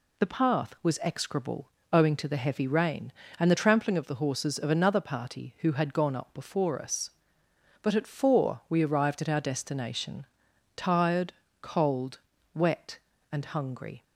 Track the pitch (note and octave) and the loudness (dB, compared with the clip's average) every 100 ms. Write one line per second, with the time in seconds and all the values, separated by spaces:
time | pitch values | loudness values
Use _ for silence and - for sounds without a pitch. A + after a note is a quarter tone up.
0 | _ _ G3 - C4 F#3+ - - E3+ D3+ | _ _ -4 2 2 2 -2 -2 -2 0
1 | E3+ - - D3 B2+ A#2 - _ _ E3+ | -4 -4 -6 -6 -4 -8 -10 _ _ 4
2 | D#3 D3 C#3+ C#3+ C#3 C3 C3 D3+ E3+ C#3 | 6 2 -2 -2 -2 -2 0 2 0 -2
3 | A#2+ - - - E3+ F3 G#3+ A3 - F3 | -12 -16 -20 0 4 6 6 4 2 -2
4 | - C3+ D3 C3 D3+ - D3 D#3+ F#3 G3+ | -2 -2 -2 0 -2 -2 0 4 4 2
5 | - B2+ B2 - B2+ _ D#3+ C#3 D3+ D#3+ | -2 -6 -6 -10 -14 _ -2 0 -2 0
6 | D3 B2+ - - - G3 F#3 C3+ - - | 0 -2 -8 -16 -8 -2 -2 -4 -8 -8
7 | - _ _ _ _ _ _ _ G#3+ G#3 | -8 _ _ _ _ _ _ _ 0 0
8 | - - C4+ A#3+ - - _ E3 D3+ D3 | -2 0 4 6 4 -2 _ 0 2 2
9 | C#3+ - D#3+ D3+ D3 C3 - C#3 A#2+ B2+ | 2 0 -2 0 -2 -6 -6 -6 -6 -6
10 | - C#3 C#3 _ _ _ _ - - F3 | -8 -10 -14 _ _ _ _ -6 0 2
11 | E3+ F3 F3+ _ _ _ - F#3 D3 C3 | 2 0 -4 _ _ _ -4 2 2 2
12 | C3 - _ _ _ D#3+ E3+ D3+ - - | -6 -12 _ _ _ 0 0 0 -8 -20
13 | _ _ _ D3 C#3 D#3+ C3+ B2 G#2+ A#2+ | _ _ _ -8 -4 -6 -6 -8 -12 -14
14 | _ | _